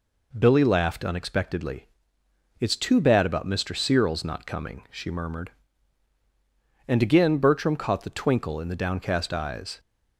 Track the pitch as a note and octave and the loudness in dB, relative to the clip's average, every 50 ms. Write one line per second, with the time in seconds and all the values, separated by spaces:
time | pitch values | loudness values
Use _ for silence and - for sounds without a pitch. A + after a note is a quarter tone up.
0 | _ _ _ _ _ _ - A2 A2+ A#2 C3 D3 C#3+ B2 F#2+ F2 E2+ E2 - - | _ _ _ _ _ _ -4 4 4 6 6 6 6 4 4 4 2 0 -2 -4
1 | - F#2+ F2 F2 - - - G2 F2+ - - F2 D#2 D2 C2 B1+ _ _ _ _ | -6 -6 -6 -6 -8 -2 -2 -2 -2 -2 -6 -6 -6 -6 -8 -10 _ _ _ _
2 | _ _ _ _ _ _ _ _ _ _ _ _ B2 A2 - - - - B3+ B3 | _ _ _ _ _ _ _ _ _ _ _ _ -4 -4 -4 -6 0 2 2 4
3 | D#3 C#3 A2+ G2+ F2+ F#2 F2 - - F#2+ G2 F#2 - - - - - - C3+ C3 | 6 6 6 6 4 2 -2 -4 -4 -4 -4 -4 -4 -6 -6 -6 -2 2 2 2
4 | A2 E2 D#2+ F2 - E2+ D2 - - - - D#2 D#2+ A1+ - - - _ - - | 2 2 -2 -4 -6 -8 -8 -8 -10 -10 -10 -8 -8 -10 -12 -14 -18 _ -18 -12
5 | - F#2 F2 E2+ E2 E2+ D#2+ E2 F2+ - _ _ _ _ _ _ _ _ _ _ | -10 -8 -8 -6 -8 -8 -8 -10 -10 -12 _ _ _ _ _ _ _ _ _ _
6 | _ _ _ _ _ _ _ _ _ _ _ _ _ _ _ _ _ - B2+ A#2 | _ _ _ _ _ _ _ _ _ _ _ _ _ _ _ _ _ 0 2 2
7 | A#2 G#2 C#3+ F3 F3+ D#3+ D#3 C#3+ C3+ C#3 D3+ - - D#3+ D3+ - - - G2+ - | 4 6 6 6 6 4 2 4 4 2 2 2 0 -2 -2 -2 -2 -2 -4 -4
8 | - G2 - - - C#3+ C3 A2+ - E2 D2+ D#2 E2 F2 F2+ F2 F#2+ F2+ F#2 F2+ | -4 -12 -12 -4 0 0 0 0 -2 -4 -8 -6 -6 -6 -4 -4 -2 -2 -2 -4
9 | - - F#2 F2 F2 - F2 D#2+ D2+ D2 B1 G#1+ - - - - _ _ _ _ | -2 -2 -2 -2 -2 -4 -6 -6 -4 -6 -8 -10 -10 -12 -16 -16 _ _ _ _
10 | _ _ _ | _ _ _